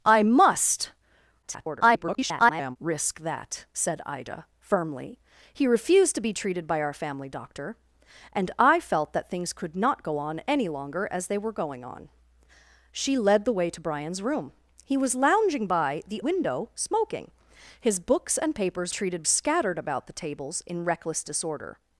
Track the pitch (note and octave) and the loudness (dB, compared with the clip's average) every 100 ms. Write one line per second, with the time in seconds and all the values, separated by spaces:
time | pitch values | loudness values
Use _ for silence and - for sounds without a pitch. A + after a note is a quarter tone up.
0 | - A3 G#3+ B3+ F#4 - - - - _ | 6 6 8 8 6 6 0 0 -4 _
1 | _ _ _ _ - - - D3 A#3 A#3 | _ _ _ _ -16 -10 -10 4 4 6
2 | E3 G3+ C4 D#3 F3 D#3+ C3+ B2+ D3+ D3 | 0 -4 -4 4 4 4 -6 -6 -4 -2
3 | - - D#3+ C3 - - - - - D#3 | -2 -4 -6 -6 -8 -14 -12 -4 -2 -4
4 | - C3+ A#2+ - - _ - F#3+ D#3+ C3 | -6 -10 -10 -12 -16 _ -2 0 0 -8
5 | C#3 B3 _ _ - - C4+ A#3 - F#4+ | -12 -16 _ _ -20 0 4 4 6 6
6 | F#4 - A3 G3+ G3+ F3+ D#3+ D#3+ D3 C#3+ | 6 2 -4 -4 -4 -4 -2 -2 -2 -4
7 | D3+ C#3 C3+ C#3 - - D3 A#3 _ _ | -8 -8 -10 -12 -12 -10 -10 -12 _ _
8 | _ - - G#3+ F3+ - C4 E4 - E3 | _ -20 -8 -4 -2 4 6 6 2 0
9 | D3 E3+ - F3+ F3 - E3+ F3+ A#3+ - | 0 -4 -4 -6 -6 -8 -8 0 0 0
10 | - D3+ D3+ D#3+ - D4 F#3+ C#3+ C#3+ E3 | -4 -4 -4 -6 -2 0 0 -4 -6 -6
11 | G#3 F3+ F3+ G3+ A3 G#3 D#3+ B2+ B2 - | -4 -6 -4 -4 -4 -6 -6 -8 -12 -16
12 | E3 _ _ _ _ _ _ _ _ - | -18 _ _ _ _ _ _ _ _ -6
13 | - C4+ G3+ G#3 G#3 G3 F3 E3+ D#3+ D3 | -2 2 4 4 4 0 -2 -2 -6 -4
14 | D3+ F#3 G3 G#3 C#3+ _ _ - _ C4+ | -6 -6 -4 -4 -6 _ _ -20 _ 0
15 | C4 B3+ C#4 G4+ G#4 C#4+ G3 F3 C#3+ D3+ | 0 2 4 4 2 0 0 0 0 -4
16 | - G#3 C4+ F#4 F3+ C3 A3 - - G#4+ | -8 -6 -2 0 0 -2 -6 -8 -2 -2
17 | A4 A2 - _ _ - - - A#3 F#3 | -2 -6 -10 _ _ -20 -20 -2 -2 -2
18 | F3 D4+ - - D#4+ D4 F#3 - F3 - | 0 0 2 -2 0 0 -2 -2 -6 -4
19 | F#3+ F3 D3+ - D4 E4+ A3 E3 D3+ C3 | -4 -2 -2 0 0 0 0 -2 -4 -6
20 | - - D#3 C#3+ C#3 F3 - F3 E3+ E3 | -6 -10 -10 -8 -8 -10 -8 -4 -2 -2
21 | E3 D#3 - D3+ E3 D3 D#2 - _ | -4 -6 -6 -6 -4 -6 -10 -16 _